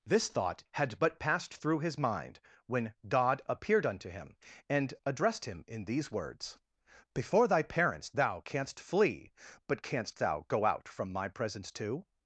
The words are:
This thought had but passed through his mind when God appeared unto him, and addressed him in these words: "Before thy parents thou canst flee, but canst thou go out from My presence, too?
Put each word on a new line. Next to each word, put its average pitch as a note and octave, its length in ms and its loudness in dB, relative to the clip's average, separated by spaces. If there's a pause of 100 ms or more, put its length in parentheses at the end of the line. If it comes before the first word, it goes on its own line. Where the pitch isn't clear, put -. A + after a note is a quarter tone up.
This A3 260 2
thought F2+ 420 -2
had C#3 260 -2
but D#3+ 220 2
passed D#3+ 340 -2
through D#3 280 -2
his D#3+ 140 -4
mind G2 440 -2 (260)
when A2+ 300 -2 (120)
God C3 380 2
appeared F3 400 2
unto G2+ 240 -2
him, E2+ 260 -12 (320)
and C#3 280 0 (100)
addressed D3 400 0
him F2+ 220 -8
in A2 180 -8
these C3 260 -2
words: D#2 460 -8 (560)
"Before G3+ 340 4
thy F3+ 140 4
parents D3+ 480 0
thou A2 320 0
canst - 380 -6
flee, A#2+ 520 0 (360)
but - 160 -2
canst - 340 -4
thou D#2 300 0
go G#2+ 180 2
out G2+ 220 2
from F#2+ 260 -6
My F#2+ 140 -2
presence, G#2 440 -6
too? A#2+ 360 -4 (180)